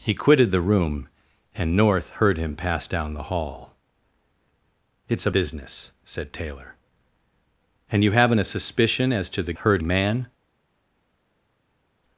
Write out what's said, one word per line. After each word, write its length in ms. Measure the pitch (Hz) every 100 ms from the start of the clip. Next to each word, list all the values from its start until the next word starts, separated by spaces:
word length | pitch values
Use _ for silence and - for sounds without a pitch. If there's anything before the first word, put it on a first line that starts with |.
He 120 | -
quitted 340 | 104 - 147 117
the 120 | 90
room 480 | 87 104 82 73 - _ _ _ _
and 220 | - 82
North 340 | 90 110 92 -
heard 280 | - 104 87
him 160 | 80
pass 320 | 71 90 80 -
down 260 | 87 78
the 120 | 76
hall. 520 | 76 90 76 67 - _ _ _ _ _ _ _ _ _ _ _ _ _ _
"It's 160 | 117 104
a 40 |
business," 580 | 92 78 73 65 - - _
said 280 | - - 73
Taylor. 440 | - 78 69 - - _ _ _ _ _ _ _ _ _ _ _
"And 140 | 104
you 80 | 104
haven't 260 | 110 120 113
a 60 |
suspicion 680 | 92 98 - - 113 - 127
as 180 | 113 87
to 120 | -
the 120 | 85 85
heard 280 | 110 98
man?" 480 | 80 92 98 120 123 _ _ _ _ _ _ _ _ _ _ _ _ _ _ _ _ _ _